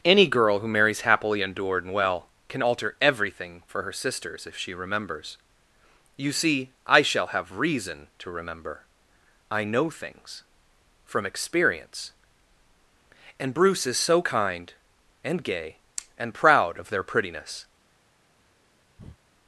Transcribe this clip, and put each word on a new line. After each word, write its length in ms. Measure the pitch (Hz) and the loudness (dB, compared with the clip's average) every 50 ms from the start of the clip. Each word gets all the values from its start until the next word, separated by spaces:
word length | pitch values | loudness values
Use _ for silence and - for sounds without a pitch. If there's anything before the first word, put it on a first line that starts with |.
| - | 6
Any 220 | 170 190 208 190 | 6 8 8 8
girl 340 | 147 131 123 113 107 101 101 | 6 6 4 4 4 4 2
who 80 | 107 | 0
marries 340 | 113 110 107 107 107 104 - | 0 4 4 4 4 2 0
happily 400 | - 117 110 - - 107 107 104 | 4 4 4 4 4 -2 0 0
endured 440 | 95 95 92 101 98 95 92 90 85 | -2 -4 -4 -6 -4 -2 -2 -2 -2
and 80 | 92 92 | -2 -2
well 360 | 101 98 95 92 85 - _ _ _ _ - | 0 0 0 0 -2 -6 _ _ _ _ -12
can 140 | - 135 | -6 -2
alter 360 | 127 120 120 - 117 104 - _ | 0 0 0 0 -4 -8 -2 _
everything 640 | 135 147 139 107 104 98 - - 90 87 85 87 - | 2 2 2 2 -4 -4 -4 -10 -14 -14 -14 -20 -20
for 160 | _ - 101 | _ -10 -8
her 100 | 92 98 | -8 -8
sisters, 540 | 92 - - 131 - - - 82 80 - - | -10 -6 -6 -6 -6 -6 -10 -10 -12 -12 -14
if 100 | 85 - | -14 -10
she 160 | - - - | -10 -10 -10
remembers. 680 | 90 87 92 92 101 107 107 87 80 78 78 - - _ _ _ _ _ _ _ _ _ _ _ _ _ _ _ _ | -8 -10 -6 -4 -4 -4 -4 -4 -8 -10 -10 -14 -18 _ _ _ _ _ _ _ _ _ _ _ _ _ _ _ _
You 160 | - 139 143 | -6 -6 -4
see, 400 | 135 - - 160 147 131 131 - _ _ _ | -2 0 0 0 0 0 -4 -8 _ _ _
I 160 | - 135 151 | 6 6 6
shall 260 | 139 - - 113 90 - | 6 4 0 0 -2 0
have 300 | - 95 82 80 92 98 | -2 -4 -4 -4 -6 -4
reason 500 | 135 175 156 123 92 90 78 71 73 - _ _ | -2 -2 -2 -2 -4 -8 -12 -12 -16 -20 _ _
to 120 | - 92 | -14 -10
remember. 560 | 87 85 85 85 82 82 80 82 73 - _ _ _ _ _ _ _ _ _ _ _ _ _ _ | -10 -10 -10 -10 -12 -10 -10 -12 -12 -12 _ _ _ _ _ _ _ _ _ _ _ _ _ _
I 140 | 107 107 107 | -4 -4 -2
know 260 | 104 110 123 156 165 | 0 0 0 0 0
things 540 | - - - 71 - - _ - - - _ _ _ _ _ _ _ _ _ _ _ _ _ | -4 -10 -14 -14 -14 -18 _ -18 -18 -18 _ _ _ _ _ _ _ _ _ _ _ _ _
from 220 | - - 117 101 | -4 -4 -2 -2
experience. 880 | 95 - - - - - 170 175 127 87 76 57 _ - - - - _ _ _ _ _ _ _ _ _ _ _ _ _ _ _ _ _ _ _ _ _ _ - - - - | -2 -6 -6 -8 -2 0 2 2 2 0 -2 -10 _ -14 -14 -14 -14 _ _ _ _ _ _ _ _ _ _ _ _ _ _ _ _ _ _ _ _ _ _ -20 -20 -12 -8
And 140 | 139 131 120 | -6 -4 2
Bruce 320 | 147 185 196 185 - - | 4 4 4 4 2 -2
is 120 | 127 117 - | -2 -2 -2
so 240 | - - 165 175 | 2 4 2 2
kind, 540 | 175 - 131 117 101 95 90 87 87 - - _ _ _ _ _ _ _ _ _ - | 2 0 0 0 0 0 -2 -6 -10 -16 -20 _ _ _ _ _ _ _ _ _ -6
and 180 | 123 170 175 120 | -4 -4 -4 -2
gay, 360 | 110 95 85 80 80 - _ _ _ _ - - _ _ - | -4 -4 -4 -6 -10 -14 _ _ _ _ -12 -12 _ _ -8
and 160 | 117 117 - | -8 -8 -4
proud 440 | - - 156 147 127 95 85 85 - | 4 6 8 8 8 6 2 -2 -10
of 120 | - - | -8 -4
their 120 | 107 95 | -4 -4
prettiness. 640 | 92 - - 120 101 90 82 76 - - - - - _ _ _ _ _ _ _ _ _ _ _ _ _ _ _ _ _ _ _ _ _ _ _ _ _ _ - - - - _ _ _ _ _ _ | -4 0 0 0 0 0 -8 -10 -12 -12 -14 -14 -14 _ _ _ _ _ _ _ _ _ _ _ _ _ _ _ _ _ _ _ _ _ _ _ _ _ _ -20 -20 -20 -20 _ _ _ _ _ _